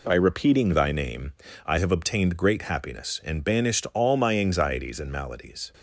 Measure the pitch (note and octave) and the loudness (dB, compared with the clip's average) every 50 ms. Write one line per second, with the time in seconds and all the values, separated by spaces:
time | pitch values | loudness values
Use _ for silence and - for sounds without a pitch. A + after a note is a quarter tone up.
0 | - - F2+ F2+ F#2 F#2 E2+ - - C#3+ C#3 C3+ A#2+ G2 E2 D#2 D2 D2 D2 D2+ | 2 2 4 6 6 4 2 4 2 4 4 4 4 4 4 4 2 2 0 -2
1 | C#2+ A#1+ A1+ A#1+ C2 C#2+ - _ - - - - - - D#2 E2+ F#2 F2 F#2+ E2+ | -2 -4 -6 -8 -10 -10 -12 _ -20 -20 -20 -12 -4 -2 0 0 2 2 0 0
2 | - - A2 G#2 F#2 F2+ F2 E2 F#2 G2+ A2 - - - E2+ D2 - - A#1 G#1 | 0 -4 -2 0 0 0 0 2 2 0 0 0 -4 -4 -4 -4 -4 -8 -12 -10
3 | - - - - - D2+ D#2+ D#2 C#2+ G2+ G#2+ A#2 A#2+ A#2+ A2+ - - - _ A2 | -10 -10 -10 -8 -6 -6 -6 -2 -2 0 0 2 0 0 -2 -2 -6 -4 _ 0
4 | A#2+ B2+ C#3 C3+ B2 A2+ G#2+ G#2 G2+ F#2+ F2 E2 D2+ C#2+ C2 B1 A#1 B1 A#1 - | 2 2 2 2 2 2 2 2 2 2 2 2 0 0 -2 -4 -6 -8 -8 -8
5 | D2 C#2 C#2 C#2 C#2 B1 B1 B1 - - - - - - _ - | -8 -6 -6 -8 -8 -8 -12 -14 -16 -18 -14 -14 -14 -14 _ -20